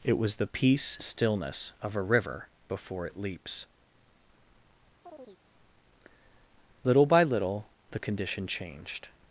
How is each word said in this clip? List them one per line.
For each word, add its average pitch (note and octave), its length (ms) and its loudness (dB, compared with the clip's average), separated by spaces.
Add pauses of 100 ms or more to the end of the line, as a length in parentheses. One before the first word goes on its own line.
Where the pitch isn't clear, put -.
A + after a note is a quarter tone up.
It A#2+ 140 2
was A2 180 0
the G#2 120 -2
peace - 540 2
stillness G2+ 800 0
of G#2+ 140 -6
a G2+ 80 -2
river G2 460 0 (200)
before F#2 380 -8
it D#2 100 -10
leaps. G2 480 -4 (3250)
Little C3 220 6
by E3 160 6
little G#2 460 0 (240)
the - 80 -8
condition G2 480 -4
changed. - 640 -10 (200)